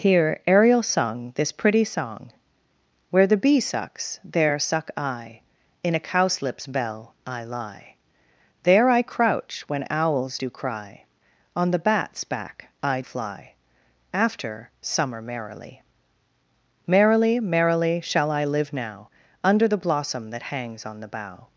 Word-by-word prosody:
Here 180 -6 +4
Ariel 225 +6 +7
sung 120 - -1
this 150 0 0
pretty 220 +6 +3
song: 160 - -6 0.8
"Where 190 +2 +6
the 215 +1 +5
bee 275 +6 +5
sucks, - - -5
there 155 -3 +2
suck 160 +2 -1
I; 120 -5 -6 0.4
In 175 -1 0
a 160 - +2
cowslip's 180 -7 0
bell 115 -5 -5
I 125 -2 -7
lie: 115 -3 -10 0.7
There 200 +8 +7
I 245 -1 +5
crouch 235 -2 -1
when 140 -1 -4
owls 150 -5 0
do 130 - -4
cry. 110 -6 -8 0.5
On 175 0 +1
the 175 -2 0
bat's 215 -2 0
back - - -9
I 135 -2 -1
fly 130 - -9 0.6
After 120 - -2
summer 130 -8 -2
Merrily. 115 -2 -11 1.0
Merrily, 225 +5 +5
merrily 165 -3 +2
shall 155 -2 0
I 145 0 0
live 145 0 -1
now 110 -6 -8 0.3
Under 210 +4 +5
the 210 -3 -1
blossom 145 -9 -2
that 120 0 -8
hangs 120 -5 -7
on 110 0 -11
the 110 - -12
bough." 100 -4 -11
150 Hz, 135 wpm, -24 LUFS, 120-190 Hz, 1.0 s, Ariel